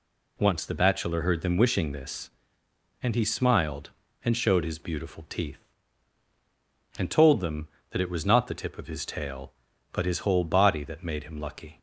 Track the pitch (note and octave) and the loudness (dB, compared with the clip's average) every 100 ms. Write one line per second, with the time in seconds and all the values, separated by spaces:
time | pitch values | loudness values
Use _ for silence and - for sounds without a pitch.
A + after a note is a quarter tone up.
0 | _ _ _ _ G2+ F2 - E2+ F#2+ F#2+ | _ _ _ _ 0 0 -6 2 2 2
1 | F2 E2 E2+ E2+ F2 F2 A#2 - D#2 C#2+ | -2 0 0 0 0 2 2 2 -2 -4
2 | C2+ - - _ _ _ _ _ _ _ | -10 -12 -14 _ _ _ _ _ _ _
3 | B2 A2+ A2 - B2+ G#2+ D2+ C#2+ - _ | -4 0 -2 0 2 4 2 -6 -12 _
4 | _ _ B2+ A2+ - F#2 D#2+ D#2+ - D2+ | _ _ -2 2 4 4 2 -6 -6 -6
5 | D2+ - D#2 - D#2 - _ _ _ _ | -6 -12 -10 -6 -6 -8 _ _ _ _
6 | _ _ _ _ _ _ _ _ _ - | _ _ _ _ _ _ _ _ _ -6
7 | F#2 - D#3+ A#2+ F2 D#2 D#2 _ _ F2 | 0 6 6 6 0 -4 -8 _ _ -4
8 | F2+ F2 E2+ A#2+ - - F2+ - D#2 D2+ | -2 -2 2 2 2 -8 -8 -10 -10 -8
9 | - - D2 C2+ C2+ _ _ _ _ - | -8 -6 -6 -8 -12 _ _ _ _ -4
10 | F2+ F2 G#2 F#2 E2+ F#2 G2+ D#2 D2 D#2 | -2 -2 2 2 4 6 6 4 -8 -8
11 | F2 D2+ D#2 D#2 D2 - E2 - | -6 -6 -6 -8 -8 -10 -18 -18